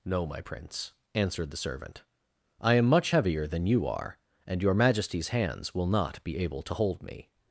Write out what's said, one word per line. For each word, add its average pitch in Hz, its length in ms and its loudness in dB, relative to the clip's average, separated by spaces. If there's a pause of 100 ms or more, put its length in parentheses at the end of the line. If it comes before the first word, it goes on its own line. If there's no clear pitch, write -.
"No, 90 220 0
my 73 160 -8
prince," - 540 -12 (200)
answered 87 380 0
the - 60 -10
servant, - 460 -8 (580)
"I 117 140 4
am 120 100 6
much 156 280 4
heavier 87 360 2
than 85 200 -2
you 104 200 2
are, 50 320 -6 (280)
and 90 160 -2
Your 95 120 4
Majesty's 104 540 2
hands 95 460 -2
will 90 120 0
not 92 360 0
be 82 160 -6
able 80 240 -2
to - 120 -6
hold 98 280 0
me. - 280 -14 (200)